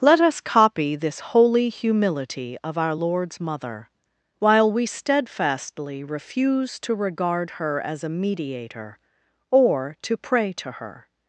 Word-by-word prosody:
Let 310 +4 +9
us 335 -2 +4
copy 215 -10 +4
this 155 0 -5
holy 235 +1 +4
humility 160 - -2
of 160 +1 -7
our 160 -1 0
Lord's 170 +1 -3
mother, 125 -10 -8 0.5
while 215 +1 +6
we 235 +2 0
steadfastly 145 - -3
refuse 260 - -2
to 230 - -2
regard 175 -4 -2
her 150 -2 -2
as 155 -1 -7
a 160 - -5
mediator, 135 - -6 0.5
or 155 - +3
to 230 - -2
pray 220 -5 0
to 130 -6 -9
her. - - -14
175 Hz, 135 wpm, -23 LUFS, 145-230 Hz, 0.5 s, Let